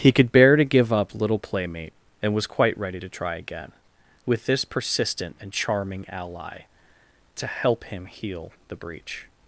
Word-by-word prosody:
He 135 - +9
could 125 -2 +4
bear 130 +2 +10
to 155 0 +5
give 130 -4 +4
up 105 -4 +1
little 110 0 0
playmate, 85 -6 -7 0.3
and 105 0 +1
was 110 0 -1
quite 115 - +2
ready 95 -3 -7
to 95 +1 -12
try - - -6
again, - - -12 0.5
with 115 -2 -1
this 130 0 +2
persistent - - -2
and 100 - -14
charming 95 -2 -3
ally 90 -2 -12 0.7
to - - -6
help 115 -1 -1
him 90 -3 -12
heal 95 -4 -11 0.2
the - - -11
breach. - - -12
105 Hz, 170 wpm, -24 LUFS, 95-120 Hz, 0.7 s, bear